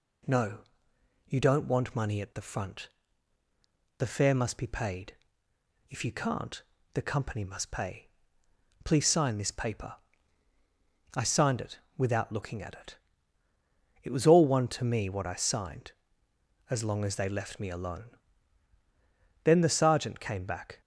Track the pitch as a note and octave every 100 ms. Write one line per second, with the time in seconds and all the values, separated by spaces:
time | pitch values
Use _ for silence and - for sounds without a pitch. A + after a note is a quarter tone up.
0 | _ _ - B2+ G#2+ A2 - _ _ _
1 | _ _ _ C3+ C3+ C#3+ C3 B2+ B2 A2+
2 | G#2+ G#2 G2+ - - - F#2+ - - _
3 | _ _ _ _ _ _ _ _ _ _
4 | A#2+ - C#3 C3+ A#2+ - A#2+ - A2 F#2
5 | F#2 - _ _ _ _ _ _ _ -
6 | - - A3+ - - - _ _ _ -
7 | - C#3+ C3 A2+ F#2 F#2+ - - F#2+ -
8 | _ _ _ _ _ _ _ _ - D#3
9 | - F3 C#3 G#2 G2 - A#2 - - -
10 | _ _ _ _ _ _ _ _ _ _
11 | _ C3 A2+ - C#3+ A#2+ - - _ -
12 | B2+ A2+ - G#2+ - A2 E2+ - - -
13 | _ _ _ _ _ _ _ _ _ _
14 | D3 B2+ D3+ F3 D3 C3 A#2+ - A#2+ A#2
15 | G2 G2 F2 F2+ - A#2 F2+ - - _
16 | _ _ _ _ _ _ _ B2 A2 G#2
17 | G2+ G2 G2 G2+ - - G2 F2 F2+ E2+
18 | A2+ _ _ _ _ _ _ _ _ _
19 | _ _ _ _ - F3 E3 - D#3+ D#3
20 | A#2 - - G2+ F#2+ E2+ - -